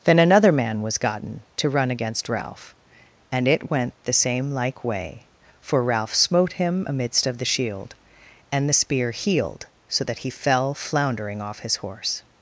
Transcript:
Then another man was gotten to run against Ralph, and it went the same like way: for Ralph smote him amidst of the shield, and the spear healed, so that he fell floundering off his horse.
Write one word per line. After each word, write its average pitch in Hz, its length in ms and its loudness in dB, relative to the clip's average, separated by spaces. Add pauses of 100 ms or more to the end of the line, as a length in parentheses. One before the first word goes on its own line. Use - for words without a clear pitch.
Then 165 160 8
another 185 320 8
man 113 300 0
was 110 160 -2
gotten 107 440 -4 (160)
to 151 120 0
run 135 220 2
against 117 380 -4
Ralph, - 440 -6 (580)
and 127 160 0
it - 220 2
went 127 240 -2 (120)
the 123 80 0
same 127 380 0
like 131 320 -4
way: 101 440 -6 (340)
for 131 220 0
Ralph 113 320 0
smote 175 380 2
him 180 320 -2
amidst 131 420 -2
of 120 100 -4
the 123 80 -4
shield, 104 500 -4 (560)
and 139 180 2
the 151 40 2
spear 127 380 0
healed, 117 560 -2 (220)
so - 160 -4
that 120 160 -4
he 135 100 -6
fell 135 440 0
floundering 110 680 -2
off 104 180 -8
his - 160 -4
horse. - 460 -8 (200)